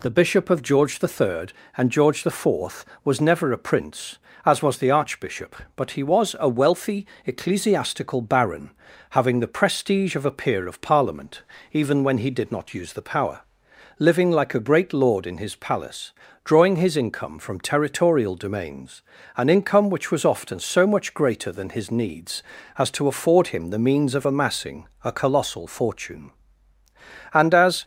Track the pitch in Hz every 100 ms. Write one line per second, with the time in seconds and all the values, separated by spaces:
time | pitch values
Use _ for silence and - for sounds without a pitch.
0 | 123 117 170 196 - 170 123 139 147 -
1 | 175 - 107 85 92 - - - 127 147
2 | 147 147 165 - 160 87 87 - - -
3 | - 135 156 170 151 113 - 127 76 -
4 | - - _ - - 143 151 123 131 147
5 | 143 - 95 - - - - - 135 -
6 | 139 190 208 - 143 117 143 180 - 202
7 | 196 - - 127 - 196 214 175 120 -
8 | - 131 110 131 110 78 76 _ - -
9 | _ 139 127 123 117 - 196 - - 196
10 | 190 143 139 - 143 98 90 - - 151
11 | 117 78 69 - _ - - 151 143 143
12 | 135 131 127 127 110 107 - - 87 -
13 | - 151 107 - _ _ _ _ - _
14 | 156 165 180 160 139 127 110 156 185 143
15 | 131 101 87 90 104 - - 117 69 -
16 | - _ - _ - 156 180 180 180 151
17 | 113 - - 78 - 95 - 147 151 -
18 | 175 156 104 92 101 104 82 69 65 -
19 | _ - - - 127 190 196 202 202 175
20 | - 160 165 120 - 92 - 175 190 202
21 | - - 143 107 - 95 98 120 95 117
22 | 107 80 85 - - - - - 131 -
23 | 143 127 - 175 175 87 85 107 120 143
24 | 143 135 139 139 123 - 71 71 - _
25 | 123 - 139 139 - - 85 - 117 -
26 | - 80 73 _ _ _ _ _ _ _
27 | - - - 156 160 175 180 175